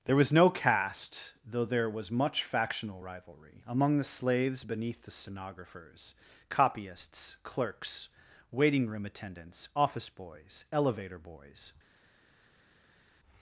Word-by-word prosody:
There 130 Hz, -, +4 dB
was 140 Hz, -1 st, +6 dB
no 170 Hz, +4 st, +10 dB
caste, 180 Hz, -, +1 dB
though 120 Hz, +2 st, -2 dB
there 115 Hz, -2 st, +1 dB
was 110 Hz, 0 st, -7 dB
much 140 Hz, +6 st, +1 dB
factional 110 Hz, -4 st, -2 dB
rivalry, 90 Hz, -4 st, -16 dB
among 140 Hz, +4 st, +3 dB
the 140 Hz, -, +1 dB
slaves 130 Hz, 0 st, +1 dB
beneath 115 Hz, 0 st, -6 dB
the -, -, -16 dB
stenographers, 95 Hz, -3 st, -9 dB, 0.4 s
copyists, 95 Hz, -4 st, 0 dB
clerks, -, -, -3 dB, 0.4 s
waiting 140 Hz, -1 st, +4 dB
room 105 Hz, -1 st, -7 dB
attendants, 90 Hz, -4 st, -9 dB
office 140 Hz, -5 st, +1 dB
boys, 90 Hz, -4 st, -11 dB
elevator 110 Hz, -11 st, 0 dB
boys. 80 Hz, -5 st, -15 dB
115 Hz, 110 wpm, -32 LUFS, 95-130 Hz, 0.4 s, no